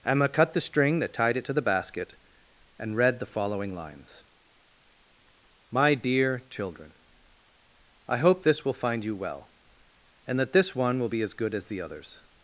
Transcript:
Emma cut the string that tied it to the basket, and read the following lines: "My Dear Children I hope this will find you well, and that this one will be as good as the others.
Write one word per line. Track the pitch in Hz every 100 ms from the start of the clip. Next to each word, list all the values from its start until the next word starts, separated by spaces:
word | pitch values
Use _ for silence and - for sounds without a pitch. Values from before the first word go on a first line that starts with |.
Emma | - 139 139
cut | - 160
the | 170
string | - 151 143 165
that | 120
tied | - 117 123
it |
to | 123
the | 139
basket, | 113 95 92 - 87 - _ - _ _ _ -
and | 110
read | 107 127 123
the |
following | - 110 101 101 101
lines: | 90 78 71 65 - - _ _ _ _ _ _ _ _ _ _ _ _ _ _
"My | 120 147
Dear | 139 127 131 131 127 127
Children | - 98 78 78 - _ _ _ _ _ _ _ _ _ _ -
I | 123
hope | 165 185
this | 160 143
will | 139
find | 127 123 117
you | 107
well, | 101 92 71 - _ _ _ _ _ _ _ -
and | 127
that | 131
this | 190 190
one | 127 123 127
will | 117
be | 113
as | 104
good | - 110
as | 104 -
the | 95
others. | 80 76 - - - _